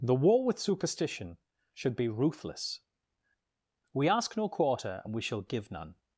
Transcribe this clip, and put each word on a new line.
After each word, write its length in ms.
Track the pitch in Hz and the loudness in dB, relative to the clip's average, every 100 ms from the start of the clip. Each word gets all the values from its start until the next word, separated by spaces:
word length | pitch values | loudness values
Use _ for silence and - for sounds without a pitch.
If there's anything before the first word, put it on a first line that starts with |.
The 120 | 117 | 4
war 280 | 131 160 240 | 6 6 6
with 140 | 254 - | 4 0
superstition 800 | - 190 165 - 160 - 90 85 _ _ _ | 0 0 -2 -2 -4 -4 -10 -14 _ _ _
should 240 | - 135 117 | -4 -4 0
be 100 | 117 | -2
ruthless. 720 | 107 147 - - - - - _ _ _ _ _ _ _ _ _ _ _ | 2 0 0 -10 -8 -10 -10 _ _ _ _ _ _ _ _ _ _ _
We 140 | 135 147 | 0 2
ask 300 | 220 226 - | 2 0 -4
no 100 | 208 | -4
quarter 540 | - 147 123 104 92 | 0 2 2 -4 -8
and 100 | 104 | -6
we 80 | 110 | -6
shall 200 | - 110 | -4 -6
give 300 | 98 120 107 | -4 -6 -6
none. 240 | 85 82 - _ | -12 -12 -16 _